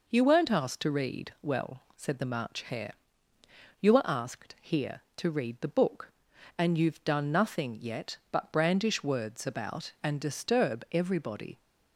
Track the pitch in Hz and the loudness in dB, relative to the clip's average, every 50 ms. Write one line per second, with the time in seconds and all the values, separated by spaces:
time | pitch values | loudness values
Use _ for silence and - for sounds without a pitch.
0 | _ _ - 233 254 277 302 339 339 - 220 160 131 127 - _ - 156 143 143 | _ _ 4 4 6 8 6 6 6 4 2 0 0 -2 -6 _ -2 -2 0 0
1 | 135 127 - - - - - _ - 151 135 120 - - 131 131 _ _ _ _ | -2 -2 -4 -8 -10 -12 -16 _ -4 -2 -2 -2 -2 -6 -10 -16 _ _ _ _
2 | - - 139 127 139 127 120 117 113 - _ - - - 131 113 107 - - _ | -4 -4 -4 -2 -4 -4 -4 -4 -6 -6 _ -12 -8 -8 -8 -8 -8 -10 -12 _
3 | _ _ _ _ _ _ _ _ - _ - - - - _ _ - 202 220 269 | _ _ _ _ _ _ _ _ -20 _ -20 -20 -20 -20 _ _ 6 8 8 8
4 | - - 151 120 117 123 - _ - _ - _ _ - 170 151 120 107 - 120 | 6 2 -2 -4 -4 -6 -10 _ -18 _ -20 _ _ -2 -2 -2 -2 -4 -8 -12
5 | _ _ _ - - 175 151 151 123 117 120 - - 147 - 262 233 - - - | _ _ _ -4 -4 -2 -2 -2 -4 -4 -6 -6 -8 0 4 4 4 4 2 -6
6 | - - _ _ _ _ _ - - - _ - 170 175 170 156 165 160 151 - | -18 -20 _ _ _ _ _ -20 -20 -12 _ 0 2 2 4 4 2 2 0 -2
7 | _ - 147 147 143 143 151 180 220 214 - - 147 123 113 - - 113 110 135 | _ 0 0 0 0 2 2 2 2 2 0 -4 -4 -4 -6 -8 -6 -6 -6 -6
8 | - - - - _ _ - - - - - 156 160 170 185 190 208 220 196 - | -8 -10 -14 -14 _ _ -4 -4 -4 0 0 2 2 4 2 2 0 0 -2 -2
9 | - 139 135 123 110 110 110 - - 135 - 123 107 98 - - - - - _ | -2 -2 -2 -2 -2 -6 -8 -8 -8 -6 -6 -6 -8 -6 -8 -8 -10 -12 -12 _
10 | - 151 147 139 151 147 139 - - - 233 247 214 143 113 117 - _ - 170 | -4 -4 -2 -2 -4 -6 -6 -6 -2 0 2 2 2 0 -2 -6 -8 _ -2 -2
11 | 180 180 196 170 147 123 104 - - - - _ _ _ _ _ _ _ _ | 0 0 -2 -2 -2 -6 -8 -8 -10 -12 -14 _ _ _ _ _ _ _ _